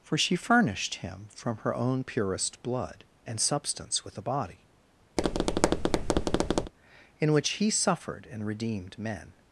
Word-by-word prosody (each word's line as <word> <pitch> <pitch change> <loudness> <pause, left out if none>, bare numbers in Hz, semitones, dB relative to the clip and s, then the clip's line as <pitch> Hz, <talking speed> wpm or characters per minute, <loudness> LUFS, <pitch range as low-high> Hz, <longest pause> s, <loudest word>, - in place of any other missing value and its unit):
For 155 - -2
She 180 - +5
furnished 215 - +4
Him 95 +4 -11
from 115 +1 -5
her - - -1
own 130 +2 0
purest 95 -7 -1
blood 120 -4 -5 0.2
and 115 -3 -7
substance 145 +5 +2
with - - -15
a - - -7
body, - - -4 2.5
in 155 -1 +4
which 145 -1 +4
He 210 +1 +2
suffered 180 - +2
and 110 +1 -9
redeemed 105 -3 -5
men. 105 -1 -8
115 Hz, 130 wpm, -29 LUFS, 105-150 Hz, 2.5 s, She